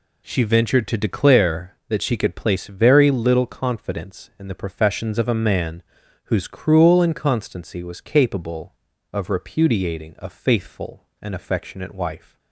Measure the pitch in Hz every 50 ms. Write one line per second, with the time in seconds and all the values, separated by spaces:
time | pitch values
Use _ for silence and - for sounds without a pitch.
0 | _ _ _ _ _ - - 135 117 104 113 113 117 - - 127 104 - 120 101
1 | 104 98 - - - 143 135 117 95 85 80 90 90 92 _ _ _ _ 110 98
2 | - - 123 104 - 104 - - - 110 98 92 - - 98 95 110 123 135 147
3 | 143 143 135 123 110 123 127 127 127 120 - - - 127 120 107 _ - 90 87
4 | 85 98 - - - _ _ _ 98 95 92 - - 95 _ _ 110 104 - -
5 | 113 110 104 110 113 120 117 110 113 110 98 90 85 82 82 85 _ _ _ _
6 | _ _ _ _ _ _ 113 98 - - - - - 156 156 160 160 170 180 180
7 | 175 170 160 - - 147 131 110 - - - 92 87 - - 90 87 87 87 -
8 | _ - - 151 131 120 - 92 85 - 85 80 78 - _ _ _ _ _ _
9 | _ _ - 101 92 - 101 90 _ - - 156 160 151 120 98 92 85 82 80
10 | 80 80 - - - - - _ _ 131 123 101 - - _ - - - - -
11 | _ _ _ _ - 104 98 90 - _ 95 87 - - - 95 92 - - 92
12 | 90 80 - - _ _ _ _ _ _